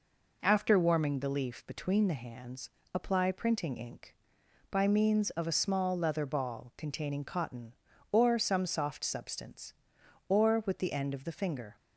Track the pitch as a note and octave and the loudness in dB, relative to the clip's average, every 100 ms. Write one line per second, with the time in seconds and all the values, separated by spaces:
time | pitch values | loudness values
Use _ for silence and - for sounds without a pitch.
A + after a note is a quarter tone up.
0 | _ _ _ _ F#3 G#3 - G3 E3+ E3 | _ _ _ _ 2 2 4 4 6 4
1 | D3 C#3+ C#3 C#3 B2+ - - - - G3+ | 2 0 0 0 -2 -6 -12 -6 0 2
2 | G3+ C3+ A#2+ A2+ B2 B2+ - _ _ F#3 | 2 0 -6 -10 -10 -12 -14 _ _ -6
3 | - F#3+ F#3 F#3 A#3 A3+ D#3 B2 A#2+ D3+ | 0 2 2 0 0 2 0 -4 -8 -12
4 | - _ _ _ _ _ _ G3 G3+ G#3 | -20 _ _ _ _ _ _ 0 4 4
5 | G#3+ G#3+ G3+ - E3 - - F#3+ F#3 F3+ | 4 2 0 -2 -2 -2 0 0 0 0
6 | E3 D3+ C#3+ D3 B2+ A#2 B2 - D3+ - | 0 0 -2 -2 -2 -6 -12 -8 -8 -4
7 | D3 C#3+ C#3+ F3+ D#3 B2 A2+ _ _ _ | -4 -4 -4 -4 -4 -6 -12 _ _ _
8 | _ A3 A#3+ A#3 - F#3 F#3 - D3 - | _ 4 4 2 0 0 0 -2 -4 -4
9 | - B2 - - A#2+ - - _ _ _ | -6 -6 -8 -12 -12 -14 -18 _ _ _
10 | - _ _ G3+ A3 A3+ G#3+ F#3 F#3 C#3+ | -20 _ _ 4 4 2 0 -2 -2 0
11 | C#3 C3+ C#3+ - F#3+ C3+ G#2+ - _ | -2 -2 -6 -4 -2 -2 -6 -14 _